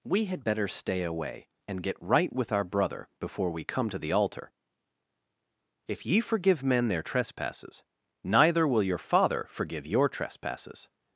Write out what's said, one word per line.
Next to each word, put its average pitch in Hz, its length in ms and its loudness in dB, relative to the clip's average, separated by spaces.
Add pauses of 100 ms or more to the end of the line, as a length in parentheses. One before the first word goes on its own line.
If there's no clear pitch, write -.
We 202 220 2
had 180 180 -4
better 107 240 2
stay 92 360 -2
away, 80 440 -4 (200)
and 92 160 -4
get 95 180 -2
right 127 320 2
with 123 180 -2
our 101 120 2
brother 92 440 0 (120)
before 90 320 -2
we 82 120 -4
come 117 260 -2
to 95 100 -6
the 80 120 -4
altar." 101 400 0 (1400)
If - 180 -6
ye 190 160 2
forgive 180 420 2
men 123 240 4
their 87 160 2
trespasses, - 800 -4 (400)
neither 151 440 4
will 117 160 4
your 92 140 2
Father 127 520 0
forgive 78 360 -6
your 120 240 2
trespasses." - 800 -8 (260)